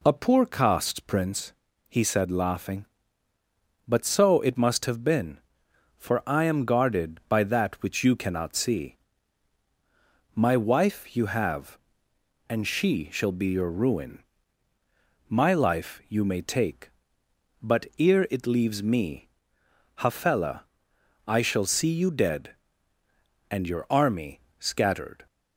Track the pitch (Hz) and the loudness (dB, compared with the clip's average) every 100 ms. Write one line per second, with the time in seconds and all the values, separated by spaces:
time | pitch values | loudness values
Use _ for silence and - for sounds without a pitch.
0 | 147 143 - 262 247 - 120 85 - - | 4 2 4 4 4 2 2 2 0 -8
1 | - 101 92 98 - _ _ _ _ 123 | -4 -2 -2 -4 -10 _ _ _ _ -2
2 | 107 101 90 90 90 90 - 98 - _ | 0 0 0 0 -2 -4 -6 -10 -10 _
3 | _ _ _ _ _ _ _ _ - 117 | _ _ _ _ _ _ _ _ -2 -2
4 | - - 202 170 131 123 120 - - 117 | 0 4 6 6 2 2 0 0 -4 -2
5 | 123 156 85 71 _ _ _ _ _ _ | -2 -2 -4 -12 _ _ _ _ _ _
6 | - 120 - 147 165 151 123 120 131 98 | -8 -6 -2 0 0 0 0 2 2 0
7 | 82 82 _ 110 101 120 101 - 98 - | -4 -10 _ 0 2 0 -2 -4 -6 0
8 | 127 123 101 85 82 - - 104 69 _ | 2 2 -2 -4 -6 -4 -2 -4 -6 _
9 | _ _ _ _ _ _ _ _ _ _ | _ _ _ _ _ _ _ _ _ _
10 | _ _ _ - 117 127 107 131 202 - | _ _ _ 0 2 2 2 2 2 -2
11 | - 120 104 110 98 73 - - _ _ | -8 -4 -2 -2 -2 -4 -10 -20 _ _
12 | _ _ _ _ _ 113 101 - 202 110 | _ _ _ _ _ -4 -2 -2 0 -2
13 | 76 - 107 90 98 92 87 85 127 92 | -4 -4 -2 -2 -2 0 -2 0 0 0
14 | 64 - _ _ _ _ _ _ _ _ | -6 -16 _ _ _ _ _ _ _ _
15 | _ _ _ 113 160 180 104 85 - - | _ _ _ 0 2 4 2 0 -4 -16
16 | _ 107 101 90 - 131 95 - - _ | _ -2 0 -2 -2 0 -2 -4 -20 _
17 | _ _ _ _ _ _ 113 117 - - | _ _ _ _ _ _ 0 0 0 2
18 | 170 190 - 127 123 120 117 104 104 120 | 4 4 2 -2 0 0 0 -2 0 0
19 | 87 69 _ _ _ _ _ _ _ - | -2 -8 _ _ _ _ _ _ _ -2
20 | 123 - 175 127 78 62 _ _ _ _ | -2 0 -2 0 -2 -6 _ _ _ _
21 | _ _ - 113 117 117 98 - 165 165 | _ _ -2 0 2 0 -2 -2 -2 0
22 | 185 139 95 73 - - _ _ _ _ | -2 0 0 -2 -10 -20 _ _ _ _
23 | _ _ _ _ _ 101 87 85 - 135 | _ _ _ _ _ -6 -4 -6 0 2
24 | 143 92 73 - _ _ - - 104 85 | 2 0 -8 -16 _ _ -8 0 0 0
25 | - - - _ _ | -8 -16 -20 _ _